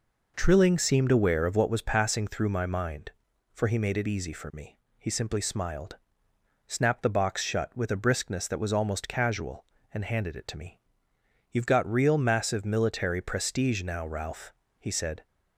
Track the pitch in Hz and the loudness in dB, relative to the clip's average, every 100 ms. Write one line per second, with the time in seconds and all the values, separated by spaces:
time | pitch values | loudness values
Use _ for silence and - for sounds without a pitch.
0 | _ _ _ - - 190 185 175 - 135 | _ _ _ 2 6 8 8 4 4 2
1 | 131 127 98 80 85 104 104 113 - 110 | 6 6 6 4 2 2 2 0 0 0
2 | 107 - 104 - 107 95 90 92 87 76 | 0 -2 -4 -2 -2 0 -2 -2 -4 -8
3 | - _ _ _ _ - 113 117 104 101 | -14 _ _ _ _ -4 0 2 0 0
4 | 104 101 90 78 76 76 73 _ _ _ | -2 -4 -6 -10 -12 -12 -16 _ _ _
5 | 110 - 113 107 - 107 87 76 76 - | -6 -4 -2 -2 -2 -4 -6 -6 -12 -16
6 | _ _ _ _ _ _ _ - 120 123 | _ _ _ _ _ _ _ 0 0 2
7 | 113 101 95 - - 95 78 120 113 101 | 0 2 0 -2 -2 -2 -4 -6 -4 0
8 | 120 127 - 92 - - 104 104 107 98 | 2 0 -2 -6 -6 -4 -2 -2 -2 -4
9 | - - 120 101 71 65 _ _ _ 107 | -6 -2 -2 -2 -6 -12 _ _ _ -10
10 | 95 113 90 71 - 76 82 _ _ _ | -4 -4 -4 -8 -14 -14 -14 _ _ _
11 | _ _ _ _ _ 120 117 127 95 120 | _ _ _ _ _ -4 2 2 2 2
12 | 139 151 120 113 - 110 101 110 113 - | 2 4 2 0 0 -4 0 2 0 0
13 | 92 90 - 95 - - 131 107 90 85 | -2 -2 -4 -4 -2 -2 0 -2 -4 -6
14 | 80 78 78 - - _ _ _ - - | -6 -6 -6 -10 -16 _ _ _ -6 -4
15 | 82 78 _ _ _ | -4 -6 _ _ _